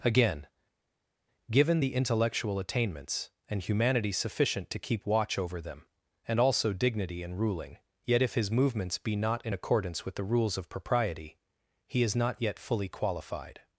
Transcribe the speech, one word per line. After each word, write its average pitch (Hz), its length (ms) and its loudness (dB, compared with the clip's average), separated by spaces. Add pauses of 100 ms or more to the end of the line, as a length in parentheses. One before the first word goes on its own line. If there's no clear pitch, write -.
"Again, 107 440 4 (1040)
given 143 300 4
the 139 160 0
intellectual 113 640 0
attainments, 92 720 -4 (180)
and 104 140 -2
humanity 110 500 2
sufficient - 600 -2
to - 80 -4
keep - 260 -4
watch 107 320 0
over 87 240 -4
them, 76 240 -12 (420)
and 117 120 2
also 123 340 2
dignity 92 480 -2
in 87 140 -6
ruling, 87 420 -2 (260)
yet 120 180 4
if 123 120 2
his 104 180 2
movements 113 460 2
be 107 180 -2
not 110 300 -2
in 110 80 0
accordance 95 540 0
with 92 100 -6
the 104 100 -4
Rules 110 320 2
of 92 120 -8
Propriety, 92 680 -2 (500)
he 123 160 0
is 110 140 2
not 120 240 0
yet 107 200 0
fully 101 280 -2
qualified. 80 720 -6 (160)